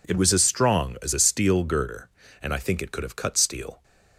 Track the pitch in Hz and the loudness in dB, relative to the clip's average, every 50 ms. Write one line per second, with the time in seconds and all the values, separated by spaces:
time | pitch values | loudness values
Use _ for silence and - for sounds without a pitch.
0 | - - 101 92 95 90 101 90 - - - - 127 123 107 87 69 65 60 - | -4 -2 0 2 4 4 4 4 2 2 2 4 4 4 4 2 0 -2 -6 -8
1 | - 71 76 - - - - - 101 95 92 90 85 78 80 73 64 57 55 50 | -6 -4 0 2 2 2 2 2 2 2 2 2 2 0 0 -2 -2 -2 -8 -14
2 | - _ _ _ - - - - - 71 71 71 - - 92 - - - - - | -16 _ _ _ -20 -20 -20 -10 -6 -4 -4 -4 -2 -4 -4 -4 -4 -8 -8 -8
3 | 67 62 - - - - - - - - - 62 - - - _ _ _ _ _ | -8 -8 -10 -6 -8 -4 0 0 0 0 -2 -10 -12 -12 -16 _ _ _ _ _
4 | _ _ _ | _ _ _